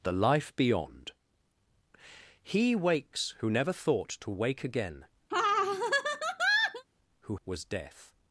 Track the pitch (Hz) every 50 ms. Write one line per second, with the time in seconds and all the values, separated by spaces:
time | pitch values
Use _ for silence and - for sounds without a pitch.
0 | - 95 90 92 104 120 143 151 143 - _ - 135 120 110 87 76 - - 64
1 | - - - _ _ _ _ _ _ _ _ _ _ _ _ _ _ _ - _
2 | - - - - - - - _ _ - - 196 240 247 240 208 165 175 170 147
3 | - _ - - - - - - - 110 107 117 143 175 180 - - 160 139 104
4 | - - - - - 110 101 92 110 127 135 - - 131 - 127 104 87 73 69
5 | - _ _ _ _ _ - - 453 403 415 427 370 392 403 381 466 440 539 554
6 | 523 587 587 605 622 679 762 - 698 784 831 855 880 784 - 480 523 _ _ _
7 | _ _ _ _ _ - 104 92 _ - 90 85 - _ 104 92 76 - - -
8 | - - _ _ _ _